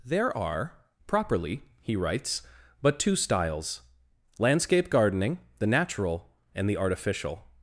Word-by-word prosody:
"There - - +1
are, - - -4 0.3
properly," 210 -8 0 0.2
he 115 - -3
writes, 90 -8 -1 0.4
"but 145 +1 +4
two 200 -2 +3
styles 80 - 0 0.6
landscape 170 - +4
gardening, 100 -2 +3 0.2
the - - +1
natural 100 - +1 0.3
and 100 +2 -1
the 100 - +1
artificial. 90 -8 -3
105 Hz, 120 wpm, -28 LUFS, 90-150 Hz, 0.6 s, but